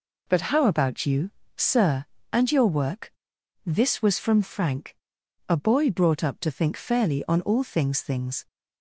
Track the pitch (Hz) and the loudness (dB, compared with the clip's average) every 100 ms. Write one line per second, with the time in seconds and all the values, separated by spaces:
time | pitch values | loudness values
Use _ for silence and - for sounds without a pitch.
0 | _ _ _ 175 - 302 262 151 135 117 | _ _ _ -2 2 2 2 2 -2 -2
1 | 143 139 185 - - - - 247 180 135 | -2 -2 -4 -10 -20 -6 0 2 2 0
2 | - - - 233 247 294 226 151 135 202 | -6 -20 -4 -2 0 2 2 0 -2 -6
3 | - _ _ _ _ _ - 160 262 - | -14 _ _ _ _ _ -4 0 0 2
4 | 214 - - 214 190 - 165 135 - _ | 0 0 2 2 2 -2 -2 -2 -8 _
5 | _ _ _ _ - 160 214 254 302 180 | _ _ _ _ -2 0 2 2 0 2
6 | 175 156 147 - 165 - 156 - - 240 | 2 2 -2 -4 -6 -2 -2 -2 -2 0
7 | 202 143 - 170 190 233 262 - 139 139 | 0 -2 0 -2 0 -2 0 -2 0 -2
8 | - 127 127 - - _ _ _ | -4 -6 -4 -8 -14 _ _ _